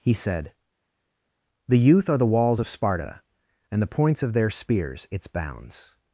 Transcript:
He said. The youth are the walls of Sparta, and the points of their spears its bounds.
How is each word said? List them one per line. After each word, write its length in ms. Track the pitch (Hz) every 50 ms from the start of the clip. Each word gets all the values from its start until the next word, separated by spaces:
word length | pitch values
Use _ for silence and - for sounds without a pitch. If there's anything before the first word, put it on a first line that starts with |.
He 120 | _ 123 117
said. 400 | - - 107 90 82 73 - _ _ _ _ _ _ _ _ _ _ _ _ _ _ _ _ _ _ _ _ _ _ _
The 120 | - 127 123
youth 300 | 120 135 165 196 185 -
are 80 | 151
the 80 | 123 123
walls 360 | 110 110 117 117 120 120
of 80 | 110 113
Sparta, 560 | - - - 113 101 92 85 73 - - - _ _ _ _ _ _ _ _ _ _
and 120 | 104 104
the 120 | 107 - -
points 300 | - 151 156 151 - 143
of 100 | 120 110
their 160 | 117 110 110
spears 580 | - - - - 120 98 82 69 65 64 - _
its 180 | - 95 -
bounds. 680 | - - 87 80 73 64 57 57 60 - - - - _ _ _ _